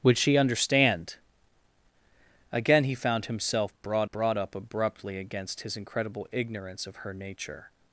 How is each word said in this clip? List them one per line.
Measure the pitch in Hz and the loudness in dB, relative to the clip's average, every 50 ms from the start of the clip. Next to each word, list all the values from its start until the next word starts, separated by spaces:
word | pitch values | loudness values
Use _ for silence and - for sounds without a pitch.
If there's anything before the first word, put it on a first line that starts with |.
| - | 8
Would | 131 120 | 6 6
she | - - 147 143 | 6 4 4 6
understand? | 143 139 127 120 - - - 139 135 139 123 101 85 78 - - - _ _ _ _ _ _ _ _ _ _ _ _ _ _ _ _ _ _ _ _ _ _ _ _ _ _ | 6 4 4 2 0 0 2 4 6 6 6 4 0 -6 -12 -16 -18 _ _ _ _ _ _ _ _ _ _ _ _ _ _ _ _ _ _ _ _ _ _ _ _ _ _
Again | - 120 113 - 147 151 139 | -4 -2 4 6 6 6 6
he | 135 131 | 2 -2
found | - - 123 117 113 - | -2 0 0 0 0 -2
himself | - 117 107 - - - 113 104 98 _ _ | -4 -6 -4 -2 -2 0 0 0 -2 _ _
brought | - 101 107 110 107 101 | -6 -2 0 0 0 0
brought | - 107 113 113 110 | -2 -2 0 0 0
up | 104 95 - - | 0 -2 -4 -6
abruptly | 98 101 110 - 107 110 107 - - - 104 95 95 | -12 -10 -6 -2 0 0 0 -2 -4 -8 -8 -6 -6
against | 95 101 - 101 95 - - - | -8 -6 -6 -6 -6 -6 -10 -10
his | - 113 - | -8 -10 -8
incredible | 110 101 - - 117 110 110 98 104 - - | -8 -10 -6 -4 -4 -4 -4 -6 -8 -10 -6
ignorance | - 123 123 117 113 101 95 92 92 - - | -4 -4 -4 -4 -6 -8 -8 -10 -10 -10 -10
of | 95 - | -12 -12
her | - - 101 | -10 -10 -10
nature. | 95 95 95 98 98 - - - 71 - - - _ _ _ _ | -8 -8 -10 -10 -8 -10 -10 -10 -10 -12 -14 -20 _ _ _ _